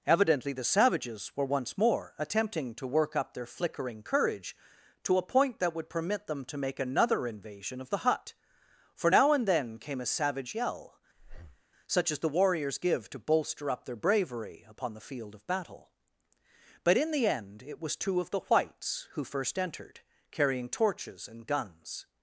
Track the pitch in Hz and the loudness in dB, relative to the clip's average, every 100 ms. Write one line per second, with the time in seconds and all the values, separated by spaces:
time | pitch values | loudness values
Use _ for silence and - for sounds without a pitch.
0 | - 170 175 143 143 131 123 196 247 170 | 4 4 6 4 2 -4 0 4 4 4
1 | 120 110 - - 139 135 123 - 226 127 | -4 -8 -8 -4 0 0 -2 2 2 2
2 | 90 - 151 214 220 165 127 107 131 143 | -2 -8 -2 0 0 -4 -4 -6 0 2
3 | 156 151 - 127 120 - 175 - 127 110 | 2 0 -4 -8 -10 -4 -4 -4 -6 -8
4 | 107 285 190 104 - - - _ _ _ | -2 2 2 -2 -10 -16 -20 _ _ _
5 | - 185 180 262 277 214 170 160 156 165 | 0 0 4 2 2 2 -2 -2 -4 -4
6 | 165 202 - 143 127 143 135 131 127 143 | -2 -4 -4 -6 -4 -4 -4 -2 -2 2
7 | 233 208 123 107 107 101 - 127 131 196 | 2 2 -2 -6 -12 -10 -10 -8 -4 0
8 | 247 208 - _ _ _ _ _ _ - | 2 0 -4 _ _ _ _ _ _ 0
9 | 170 190 285 285 202 165 120 113 - 135 | 4 6 6 4 4 2 0 -8 -8 -6
10 | 123 - 147 135 127 220 233 87 - _ | -4 0 0 0 -6 -4 -4 -4 -14 _
11 | _ _ - - - - _ _ - 180 | _ _ -16 -14 -14 -20 _ _ -2 -2
12 | 165 147 156 151 190 170 143 - 180 143 | 0 -2 -2 2 2 2 -2 -2 0 0
13 | 107 120 - 160 147 - 143 127 - 117 | -2 -10 2 2 2 -6 -4 -4 -6 -2
14 | 170 214 160 120 104 85 101 - 123 107 | 2 2 0 -4 -8 -12 -20 -6 -6 -6
15 | - 127 107 101 - 190 170 78 73 _ | -10 -10 -10 -12 -4 -4 -4 -16 -20 _
16 | _ _ _ _ _ _ _ - 170 202 | _ _ _ _ _ _ _ 0 4 4
17 | 320 302 226 131 98 104 131 147 160 - | 2 2 2 0 -6 -14 -12 -8 -6 -4
18 | - 180 175 196 - 214 82 _ - - | 0 0 0 -4 4 4 4 _ -8 -8
19 | - - 135 139 127 - 185 - - - | -6 -8 -4 -4 -2 -2 -4 -6 -16 -18
20 | _ _ _ - 143 127 123 - 214 - | _ _ _ 0 0 0 -6 2 2 2
21 | - 95 - 113 110 143 107 82 - - | -10 -12 -14 -14 -2 -2 -2 -12 -14 -14
22 | - _ | -14 _